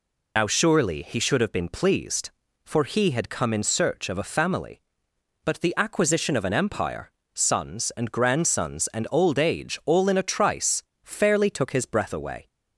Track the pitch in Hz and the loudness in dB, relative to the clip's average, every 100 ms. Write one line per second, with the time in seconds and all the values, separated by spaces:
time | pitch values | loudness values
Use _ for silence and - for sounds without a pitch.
0 | _ _ _ 110 107 - 165 160 107 76 | _ _ _ 0 0 2 4 4 2 -4
1 | - 117 - 135 110 90 85 - 185 135 | -6 -4 0 2 2 0 -4 0 0 0
2 | 58 - - _ _ _ - 156 139 220 | -2 -8 -8 _ _ _ -2 0 2 2
3 | 196 120 101 - 120 110 104 - 165 - | 2 0 -4 -2 0 0 0 0 0 -2
4 | - 95 - - 175 139 60 - _ _ | -6 -6 -2 0 0 -2 -6 -14 _ _
5 | _ _ _ _ - 156 175 170 202 - | _ _ _ _ -4 0 -2 0 -2 0
6 | 156 160 - 127 92 113 202 - 78 57 | 2 2 2 0 2 0 0 -2 -4 -4
7 | - _ _ - - 110 73 113 - - | -12 _ _ -2 0 0 -2 -6 -6 -4
8 | 117 - 123 139 170 - 80 73 - 110 | -4 0 2 2 2 0 -2 -4 -4 -4
9 | 113 147 180 135 160 87 64 - - 175 | -2 2 2 2 0 -2 -6 -6 2 2
10 | 190 190 185 - 202 - - - _ _ | 4 2 0 0 0 0 -2 -2 _ _
11 | - - 208 208 208 - 135 135 - 110 | -16 0 2 4 2 0 -2 -2 0 -2
12 | 98 82 73 60 - _ _ | -2 -6 -8 -10 -14 _ _